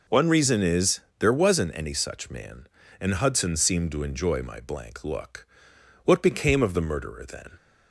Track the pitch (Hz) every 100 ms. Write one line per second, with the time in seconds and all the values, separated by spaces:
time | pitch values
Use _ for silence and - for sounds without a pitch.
0 | _ 123 165 160 131 110 90 87 98 -
1 | _ _ 101 135 190 175 85 - 76 71
2 | - - - 60 50 58 - _ - -
3 | 95 92 135 131 90 80 - 87 85 73
4 | 71 67 87 71 62 55 62 71 57 -
5 | 78 58 - - - _ - _ - _
6 | - - 185 - 147 139 110 90 80 73
7 | 53 - - - - - _ _ _